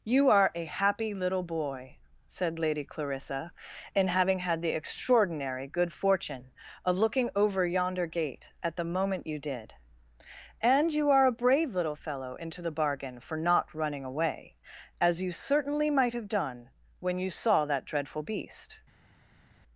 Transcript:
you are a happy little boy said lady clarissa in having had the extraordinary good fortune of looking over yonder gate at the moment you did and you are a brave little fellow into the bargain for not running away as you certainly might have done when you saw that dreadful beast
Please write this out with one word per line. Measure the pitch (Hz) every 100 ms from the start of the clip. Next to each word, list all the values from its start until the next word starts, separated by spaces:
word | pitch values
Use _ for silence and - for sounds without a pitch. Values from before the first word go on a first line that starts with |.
you | - 262 277
are | 202 190
a | 170
happy | 165 - 196 202 220
little | 202 185 185
boy | 170 165 147 135 131 - - -
said | - - 175 165
lady | 160 151
clarissa | 139 - 147 135 - 139 170 - - - -
in | 196 190
having | 180 185 185
had | 180 165
the | 170
extraordinary | - - - - 240 190 160 135 127 135
good | 170 170
fortune | - 196 190 - 131 127 _ - - 180
of | 180
looking | 220 254 240 202
over | 208 190 175
yonder | 180 180 180 175
gate | 170 151 - - _
at | 170 170
the | 170
moment | 180 196 190 156
you | 151
did | 147 127 110 - - - _ _ - - - -
and | 233 269 330
you | 302 294
are | 269 262
a | 240
brave | 247 277 311
little | 185 160 151
fellow | - 139 131 127
into | 165 170
the | 170
bargain | 151 151 139 135 123
for | - 156
not | 170 175 -
running | 156 151 143 131
away | 135 165 - - _ - - - _
as | 175 170
you | 185
certainly | 170 - 294 277 294 302
might | 285 247
have | 240 208
done | 208 143 123 120 _ _ _
when | 180 180
you | 185
saw | - 233 180 147
that | 139
dreadful | - 147 143 151
beast | 156 208 - - - - _ _ _ _ _ _ _ _ _